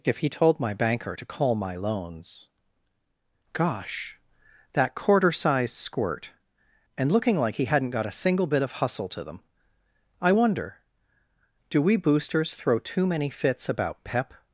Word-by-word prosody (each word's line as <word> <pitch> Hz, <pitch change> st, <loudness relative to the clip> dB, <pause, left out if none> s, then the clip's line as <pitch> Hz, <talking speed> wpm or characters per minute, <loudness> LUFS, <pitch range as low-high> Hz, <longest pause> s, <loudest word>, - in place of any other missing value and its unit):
If -, -, 0 dB
he 150 Hz, -, -1 dB
told 160 Hz, +2 st, +3 dB
my 115 Hz, -6 st, -2 dB
banker 115 Hz, +2 st, -1 dB
to -, -, -11 dB
call 130 Hz, -5 st, 0 dB
my 95 Hz, -4 st, -5 dB
loans! 90 Hz, -4 st, -4 dB, 1.0 s
Gosh! -, -, -3 dB, 0.5 s
That 130 Hz, -1 st, +1 dB
quarter 195 Hz, -3 st, +4 dB
sized 135 Hz, -7 st, +3 dB
squirt! -, -, -2 dB, 0.7 s
And 135 Hz, +3 st, +1 dB
looking 230 Hz, -1 st, +3 dB
like 115 Hz, -7 st, 0 dB
he 135 Hz, -, 0 dB
hadn't 135 Hz, -3 st, +1 dB
got 110 Hz, -3 st, -2 dB
a 105 Hz, -, -6 dB
single 185 Hz, -, +2 dB
bit 145 Hz, -2 st, +1 dB
of 135 Hz, -, -3 dB
hustle -, -, -2 dB
to -, -, -6 dB
them! -, -, -14 dB, 0.8 s
I 180 Hz, +1 st, +5 dB
wonder 215 Hz, -1 st, +2 dB, 0.9 s
Do 150 Hz, -, +3 dB
we 200 Hz, +7 st, +4 dB
Boosters 160 Hz, -2 st, +2 dB
throw 115 Hz, -, 0 dB
too 185 Hz, 0 st, -1 dB
many 155 Hz, -6 st, -1 dB
fits 130 Hz, -1 st, 0 dB
about -, -, -4 dB
pep?" -, -, -4 dB
145 Hz, 155 wpm, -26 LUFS, 115-175 Hz, 1.0 s, I